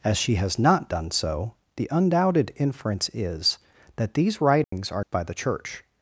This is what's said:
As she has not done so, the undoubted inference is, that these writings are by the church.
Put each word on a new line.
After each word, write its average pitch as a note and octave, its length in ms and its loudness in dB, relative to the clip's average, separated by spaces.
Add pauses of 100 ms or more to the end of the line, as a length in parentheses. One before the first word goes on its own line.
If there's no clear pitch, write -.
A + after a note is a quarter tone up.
As G#2+ 140 2
she - 180 2
has F#2+ 220 0
not D#3 320 4
done E2 220 -4
so, E2 420 -2 (240)
the C3 140 -4
undoubted F3 640 2
inference A#2+ 580 -2
is, E2+ 460 -2 (380)
that A2+ 180 -2
these G3 260 0
writings C#3+ 500 2
are F#2+ 180 -4
by F2+ 140 -2
the - 100 -8
church. - 520 -6 (160)